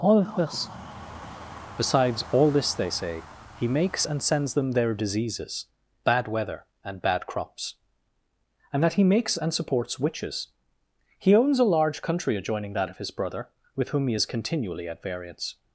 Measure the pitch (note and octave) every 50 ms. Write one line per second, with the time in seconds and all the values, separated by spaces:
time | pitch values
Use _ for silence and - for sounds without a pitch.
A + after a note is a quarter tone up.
0 | E3 F#3 G#3+ G#3+ F#3 - - - E3 D3 - - - - - - - - - -
1 | - - - - - - - - - - - - - - - - A#2 - - C3+
2 | B2+ B2+ A#2+ A2 - - - B2+ D3+ D3+ C#3 C#3+ - - - - G2+ F2 - -
3 | G2 E2+ E2 E2 - - - - - - - - A#2+ A#2 B2+ D3 F3 F#3+ - -
4 | - D3+ D3 C#3+ - - D#3 D3 D3 C3 - D3 C3+ C3 B2 B2 A#2+ A#2 A2 G2+
5 | A2 G2+ G2 G#2+ A#2 A#2 G2 - D#2+ - - - - _ _ _ _ _ _ _
6 | _ B2 A#2+ B2 B2 A2+ G#2+ A2 G#2+ G2+ E2 - - _ _ _ _ G2 F#2+ F#2
7 | - F#2+ F#2 F2+ - - - G2+ F2 - _ - - - - _ _ _ _ _
8 | _ _ _ _ _ _ _ _ _ _ _ _ _ _ - C#3 D#3 E3 - G#3
9 | G3 F#3 F#3+ A3+ - - - - D#3+ E3 - - D#3+ - C#3 B2 - - - -
10 | B2+ D#3 - - - D#2 - - - _ _ _ _ _ _ _ _ _ _ _
11 | _ _ _ _ - F#3+ G3+ G#3+ C4 C#4+ C#4+ B3 B3+ G#3+ E3+ D#3 D#3 D#3 D3 -
12 | - - E3 F3 - D3 A2 G2 - - A2 G#2+ G#2 G2+ G2+ G#2 F#2+ F#2 F#2 -
13 | G#2 - - - G2 F2+ F2+ G2 A#2+ _ _ _ _ _ _ C3+ C3 - - C#3+
14 | C#3 C3 A2+ G#2+ - - - A#2 A2 - E3+ D#3 A#2 F#2 E2+ E2+ F2 E2+ E2 -
15 | - G2 F2+ F2+ F2+ F2 E2+ - - - - _ _ _